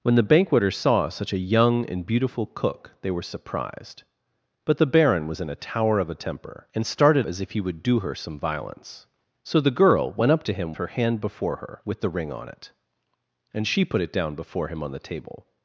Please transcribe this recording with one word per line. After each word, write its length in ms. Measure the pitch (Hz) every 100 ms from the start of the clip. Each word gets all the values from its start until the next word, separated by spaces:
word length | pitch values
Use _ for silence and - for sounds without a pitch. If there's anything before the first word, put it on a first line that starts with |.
When 120 | 123
the 160 | 120 104
banqueters 460 | 156 190 131 98 -
saw 320 | 143 110 78
such 220 | - 101
a 200 | 95 92
young 360 | 110 120 120 -
and 160 | 90
beautiful 440 | 87 117 127 - 107
cook 460 | - 104 - - _
they 80 | 95
were 100 | 87
surprised. 800 | - 82 - 80 55 - - - _ _ _ _ _ _
But 140 | - 151
the 80 | 147
Baron 400 | 160 147 90 78
was 120 | 80
in 100 | 80
a 140 | 73
tower 360 | - 113 110 107
of 100 | 85
a 60 |
temper, 520 | 80 - 76 - - _
and 140 | 110 110
started 400 | - 147 147
as 160 | 90 90
if 120 | 95
he 80 | 107
would 240 | 92 82
do 160 | 123 120
her 160 | 92
some 240 | 69 - 73
violence. 680 | 80 76 53 - - - _ _ _ _
So 180 | - 165
the 180 | 139 123
girl 320 | 190 92 65
went 180 | 107 120
up 120 | 156
to 80 | -
him 200 | 92 85 80
her 120 | 87
hand 320 | - 117 113
before 360 | 104 - 92 -
her 240 | - -
with 160 | - 113
the 100 | 101
ring 220 | 85 76
on 160 | 60 60
it; 240 | - - _ _ _ _ _ _ _ _
and 120 | 110 107
she 180 | -
put 180 | 185 104
it 100 | 85
down 240 | 98 78 76
before 320 | 80 92 76
him 160 | 80
on 80 | 73
the 80 | 69
table. 480 | - 80 - - _ _